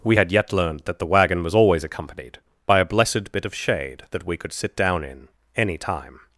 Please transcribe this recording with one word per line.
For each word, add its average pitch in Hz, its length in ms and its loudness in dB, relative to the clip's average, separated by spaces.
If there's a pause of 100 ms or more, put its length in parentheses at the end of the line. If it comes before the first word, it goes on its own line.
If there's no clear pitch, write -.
We 110 140 4
had 95 160 4
yet 104 220 2
learned 82 320 -2
that - 140 -6
the 85 80 -4
wagon 90 360 4
was 82 120 -4
always 98 280 6
accompanied - 560 -14 (280)
by 98 120 6
a 92 60 4
blessed 104 480 0
bit 98 120 -4
of 104 100 -8
shade 69 560 -4
that 85 160 -6
we 85 100 -2
could - 160 -10
sit - 240 -8
down 92 260 0
in 67 260 -14 (280)
any 101 200 -2
time. 67 440 -10 (160)